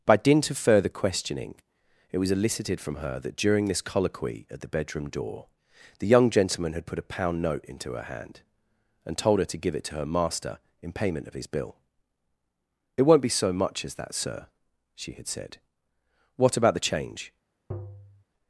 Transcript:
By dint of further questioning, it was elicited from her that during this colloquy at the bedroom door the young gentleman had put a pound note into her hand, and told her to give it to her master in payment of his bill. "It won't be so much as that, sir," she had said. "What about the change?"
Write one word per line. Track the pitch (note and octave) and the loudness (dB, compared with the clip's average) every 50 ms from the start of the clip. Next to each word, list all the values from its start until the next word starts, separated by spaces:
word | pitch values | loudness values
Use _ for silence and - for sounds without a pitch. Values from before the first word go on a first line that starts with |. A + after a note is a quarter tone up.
| _ | _
By | - A2 | 6 6
dint | G#2 - C#3 D3 D#3 C#3+ - | 6 8 6 6 6 4 0
of | C#3+ | -6
further | - - B2 A2 G2+ F2+ - | 0 4 6 6 6 4 2
questioning, | - - - G2 F2+ - - - D2 C2 A#1 - - _ _ _ _ _ _ _ _ _ _ _ | -4 -2 -4 -2 -2 -4 -6 -6 -6 -6 -8 -10 -14 _ _ _ _ _ _ _ _ _ _ _
it | - | -2
was | F#2 F#2+ F#2+ | -2 0 0
elicited | G2 F#2+ G#2 A2+ - - G#2+ - F#2+ D#2 | 2 2 0 0 -2 -4 -4 -4 -6 -4
from | - D#2+ D2 | -4 -8 -8
her | D2 D2+ C#2 B1+ C2 | -6 -6 -6 -6 -6
that | - - - | -8 -8 -6
during | - G#2+ G#2 G#2 G#2 G#2 | 0 2 2 4 4 2
this | G2+ F2+ - - | 0 -2 -2 -4
colloquy | - - G2 F#2 D#2+ - - C#2 B1 A1+ A1 - _ | -2 0 0 0 0 -2 -4 -6 -6 -6 -8 -12 _
at | - C2 | -12 -12
the | C2 | -10
bedroom | B1 - D#2 D2+ - - D#2 D2 C#2+ | -6 -4 -4 -4 -4 -6 -8 -8 -6
door | - C#2+ - - - - - _ _ _ _ _ _ _ - - _ _ | -6 -6 -6 -6 -10 -12 -16 _ _ _ _ _ _ _ -20 -20 _ _
the | F#2+ | 4
young | G2+ A#2+ B2 B2+ A#2 | 6 8 8 8 6
gentleman | - G#2+ F#2+ F#2 - - E2+ D#2+ D#2 | 6 4 4 4 0 -4 -4 -4 -4
had | E2+ D#2+ | -6 -8
put | - - E2 | -6 -8 -8
a | - _ | -8 _
pound | - - F#2+ F2 E2+ E2+ | -6 -2 -2 -2 0 0
note | E2+ E2 D2 C2+ - | 0 -2 -2 -4 -6
into | - - - - C2+ B1 | -12 -14 -12 -10 -8 -8
her | A#1 G#1+ | -8 -8
hand, | - C2 A1 - - - - _ _ _ _ _ _ _ _ _ _ _ _ _ | -10 -10 -12 -12 -14 -18 -20 _ _ _ _ _ _ _ _ _ _ _ _ _
and | - E2 | -8 -8
told | - - A2 G#2+ G2 | 0 4 4 4 4
her | E2+ | 2
to | - - | -2 -4
give | E2 E2 F#2 D#2 | -4 -4 -2 -2
it | - - | -2 -8
to | - D#2 | -6 -6
her | D2+ D2 | -6 -4
master | C#2+ E2 F2 E2+ E2 - - - A#1+ G#1+ - _ _ _ _ | -2 0 0 0 0 -2 -6 -6 -8 -10 -10 _ _ _ _
in | - E2+ | -14 -12
payment | F2 - A2 G2 E2 C#2+ A#1 | -6 -2 -2 -2 -2 -4 -8
of | - - | -8 -10
his | C#2 B1 | -12 -10
bill. | - - D2+ C2 G#1 - _ _ _ _ _ _ _ _ _ _ _ _ _ _ _ _ _ _ _ _ _ _ _ _ | -6 -6 -6 -6 -6 -12 _ _ _ _ _ _ _ _ _ _ _ _ _ _ _ _ _ _ _ _ _ _ _ _
"It | - C3 | 2 6
won't | D3+ E3 D3 | 6 6 6
be | B2+ A#2+ | 6 0
so | - - A2+ F#2+ F2+ | 0 0 0 0 2
much | F#2 F#2+ - - - - | 0 0 -2 -2 -8 -10
as | C#2+ - | -8 -10
that, | - - - - | -10 -12 -8 -8
sir," | - - C2 A1 - - _ _ _ _ _ _ _ _ _ _ | -6 -6 -6 -6 -8 -12 _ _ _ _ _ _ _ _ _ _
she | - - - | -14 -14 -14
had | C2+ - A1+ | -12 -12 -10
said. | - - G#1+ G1+ G1+ - _ _ _ _ _ _ _ _ _ _ _ _ _ _ _ _ | -10 -8 -10 -10 -12 -16 _ _ _ _ _ _ _ _ _ _ _ _ _ _ _ _
"What | - B2+ B2 - | 4 4 4 4
about | A#2 A2+ A2 E2+ | 6 4 4 4
the | E2 - - | 4 -2 -2
change?" | F#2 D#2 C2+ A#1 G#1+ - - - _ _ _ _ _ _ _ _ - - - - - - - - _ _ _ _ _ _ _ | -2 -2 -4 -6 -10 -14 -16 -16 _ _ _ _ _ _ _ _ -12 -12 -12 -14 -16 -20 -20 -20 _ _ _ _ _ _ _